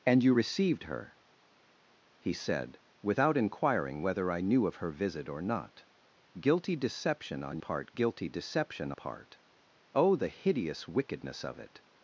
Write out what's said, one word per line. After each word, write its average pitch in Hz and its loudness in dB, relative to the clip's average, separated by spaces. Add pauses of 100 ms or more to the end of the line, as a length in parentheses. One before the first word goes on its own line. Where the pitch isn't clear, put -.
"And 127 6
you 127 8
received 127 2
her," 71 -10 (1000)
he 92 -2
said, 67 -4 (240)
"without 135 4
inquiring 98 0
whether 92 0
I 87 -2
knew 104 4
of 82 -2
her 87 -4
visit 78 -4
or 73 -8
not? 95 -6 (560)
Guilty 175 2
deception 127 -4
on 76 -6
part 78 -6
guilty 117 -2
deception 85 -6
part. - -12 (560)
Oh, 175 6
the 95 0
hideous 107 -2
wickedness 80 -4
of 65 -8
it!" - -18 (220)